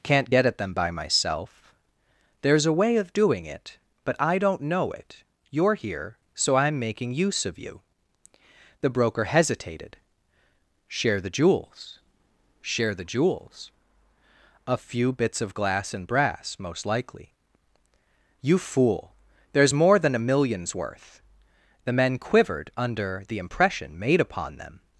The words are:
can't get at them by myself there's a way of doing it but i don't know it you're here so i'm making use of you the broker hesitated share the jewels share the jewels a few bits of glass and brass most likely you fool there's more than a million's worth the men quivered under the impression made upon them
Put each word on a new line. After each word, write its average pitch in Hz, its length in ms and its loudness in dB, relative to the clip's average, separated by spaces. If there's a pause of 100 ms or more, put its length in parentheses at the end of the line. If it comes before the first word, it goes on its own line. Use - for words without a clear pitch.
can't 139 280 2
get 127 180 4
at 117 120 -2
them 98 140 -6
by 87 180 -2
myself 82 800 -4 (680)
there's 147 240 4
a 160 80 2
way 220 240 4
of 196 160 -2
doing 147 320 2
it - 340 -14 (260)
but 135 140 -2
i 170 200 0
don't 196 220 0
know 156 320 -2
it - 240 -16 (340)
you're 185 240 2
here 87 420 -8 (180)
so - 200 2
i'm 143 240 2
making 120 360 -4
use 190 300 0
of 90 140 -6
you - 220 -14 (1000)
the 139 80 0
broker 120 360 2
hesitated 120 720 0 (920)
share 104 340 -2
the 92 100 -8
jewels - 680 0 (640)
share 110 340 -2
the 90 80 -10
jewels 123 680 -4 (960)
a 127 80 0
few 123 340 -2
bits 120 300 -2
of 101 160 -6
glass 98 400 -2
and 92 120 -10
brass 127 520 -2
most 90 260 -12
likely 107 460 -6 (1120)
you 170 160 4
fool - 560 0 (380)
there's 139 200 6
more 170 260 6
than 151 160 2
a 113 120 -2
million's 120 500 0
worth - 460 -10 (640)
the 123 80 -2
men 131 240 2
quivered 95 580 2
under 104 540 -4
the 110 80 -4
impression 87 600 -2
made 143 220 2
upon 80 380 -4
them - 240 -18 (180)